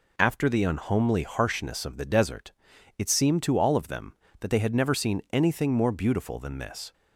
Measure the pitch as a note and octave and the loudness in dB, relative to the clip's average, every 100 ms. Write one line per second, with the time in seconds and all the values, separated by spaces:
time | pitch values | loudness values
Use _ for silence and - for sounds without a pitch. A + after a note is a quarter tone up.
0 | _ - G#2+ - C#3+ A#2 G2 D#2 - G2+ | _ 2 2 2 0 2 2 0 0 2
1 | A#2 G#2 C#2+ - A#2 - C2+ - - B1+ | 4 2 -2 0 0 -2 -6 -8 -10 -8
2 | C#2 G#2+ E2+ A1 - _ _ - - - | 0 2 2 -2 -16 _ _ -20 -20 -8
3 | G#2 - C#3 E3 - A2+ A2 C3+ D2+ A#1+ | -2 2 2 2 2 2 4 2 -2 -10
4 | G#1 _ _ _ F#2+ A2+ A2 A#2+ C3+ C#3 | -10 _ _ _ 0 0 2 0 0 0
5 | A2+ G2 - B2 E3 - C#3+ B2 A#2+ F#2 | 0 -2 -2 2 2 2 0 2 2 0
6 | G#2 C3 - A#1+ C2+ C2+ G#1+ - - _ | 0 0 -4 -10 -8 -8 -10 -12 -16 _
7 | _ | _